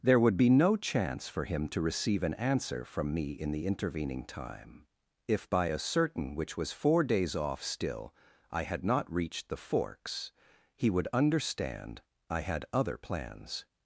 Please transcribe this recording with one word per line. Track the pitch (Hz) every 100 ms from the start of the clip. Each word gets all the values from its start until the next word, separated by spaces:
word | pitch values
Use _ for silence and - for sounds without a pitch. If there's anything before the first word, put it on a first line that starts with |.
There | 120 127
would | 117
be | 92 120
no | 127 175 214
chance | - 127 85 65 -
for | -
him | 73 78 76
to | -
receive | 82 - - 101
an | 82
answer | - 123 135 - 62
from | 60 - 73
me | 80 71
in | 71 78
the | 76 92
intervening | 98 92 80 71 65
time. | 60 - 60 53 55 60 _ _ _ _ -
If | 107 -
by | 90 87
a | 78
certain | - 165 165 - 69
which | 73 78 -
was | -
four | - 143 165
days | 139 104 87
off | 85 73 67
still | - - 76 55 55 _ _ _ _
I | 82
had | 82 87
not | 92 131 -
reached | 85 82 - -
the | -
forks, | - 135 52 - - - - _ _ _ _
he | _ 117
would | 90 85
understand | 120 147 156 - - 67 53 53 55 _ _ _
I | 82
had | 76 80 -
other | 123 110 62
plans. | - 85 58 53 52 - - _